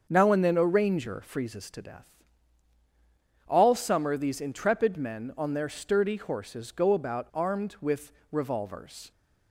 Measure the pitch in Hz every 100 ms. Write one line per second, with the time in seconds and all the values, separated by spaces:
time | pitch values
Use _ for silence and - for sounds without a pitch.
0 | _ 175 208 196 180 170 175 196 208 180
1 | 123 95 - 143 120 104 - - 101 -
2 | - _ _ _ _ _ _ _ _ _
3 | _ _ _ _ - 160 226 240 - 175
4 | 147 143 143 135 143 127 202 220 226 165
5 | 123 110 120 - 147 147 151 - - 202
6 | 202 214 - 120 98 120 113 - 180 202
7 | 135 120 120 156 180 202 208 - 147 143
8 | - _ _ 151 135 120 101 87 - -
9 | - _ _ _ _